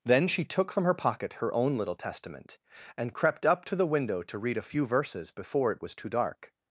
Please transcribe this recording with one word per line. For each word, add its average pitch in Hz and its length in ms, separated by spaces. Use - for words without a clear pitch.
Then 127 240
she 180 160
took 190 280
from 190 120
her 180 120
pocket 110 380
her - 200
own 127 240
little 92 180
Testament, - 600
and 120 160
crept - 320
up 175 200
to - 100
the 180 100
window 127 380
to - 160
read 113 180
a 104 100
few 147 160
verses 117 460
before 123 420
it - 100
was - 120
too - 160
dark. 110 460